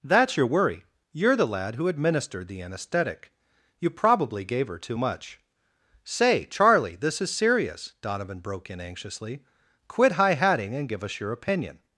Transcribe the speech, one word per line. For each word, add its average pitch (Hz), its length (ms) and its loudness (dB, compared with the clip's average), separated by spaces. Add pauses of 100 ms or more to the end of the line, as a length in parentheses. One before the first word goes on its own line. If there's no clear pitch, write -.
"That's 214 320 4
your 135 120 4
worry. 123 360 0 (300)
You're 214 220 2
the 226 100 2
lad 104 300 -4
who 151 120 -4
administered 147 600 -2
the 92 140 -10
anesthetic. 95 720 -4 (480)
You 170 120 0
probably 135 520 2
gave 120 240 -2
her 85 120 -10
too - 180 -6
much." 117 460 -4 (640)
"Say, 233 400 2
Charlie, 175 500 4
this 147 260 -4
is 185 140 -4
serious," 214 680 -2
Donovan 98 380 -6
broke 95 320 -8
in 92 80 -10
anxiously. 104 640 -10 (460)
"Quit 240 240 4
high 190 220 4
hatting 131 380 2
and 143 140 -4
give 101 160 -4
us - 160 -8
your 104 140 -4
opinion." 120 480 -4 (180)